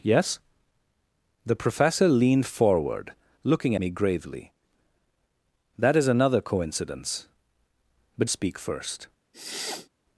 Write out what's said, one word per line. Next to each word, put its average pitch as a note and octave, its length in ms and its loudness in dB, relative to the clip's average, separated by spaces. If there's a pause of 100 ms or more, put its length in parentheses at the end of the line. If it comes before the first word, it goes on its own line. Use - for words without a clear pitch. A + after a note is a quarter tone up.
"Yes?" A2+ 380 2 (1040)
The A2+ 100 0
professor D3+ 520 2
leaned C3 380 4
forward, D2 680 0 (300)
looking C3 360 0
me F#2 120 -2
gravely. F2 640 -4 (1300)
"That C3 180 2
is C#3 120 4
another B2+ 320 2
coincidence. D#2+ 880 -6 (920)
But A#2+ 120 -2
speak - 320 -6
first. - 480 -10 (1120)